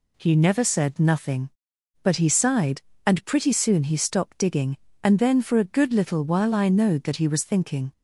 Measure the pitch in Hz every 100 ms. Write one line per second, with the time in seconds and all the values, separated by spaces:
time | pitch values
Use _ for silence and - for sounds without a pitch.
0 | _ _ 170 156 170 202 240 - 143 139
1 | 160 156 - 131 135 _ _ _ _ _
2 | 196 170 160 - 254 262 143 139 _ -
3 | - 185 - 285 294 226 233 180 139 156
4 | - 196 - _ 185 156 135 139 - -
5 | 202 202 247 262 233 233 196 269 285 226
6 | 180 160 147 175 220 220 196 190 220 151
7 | 151 147 160 156 - 202 175 143 131 _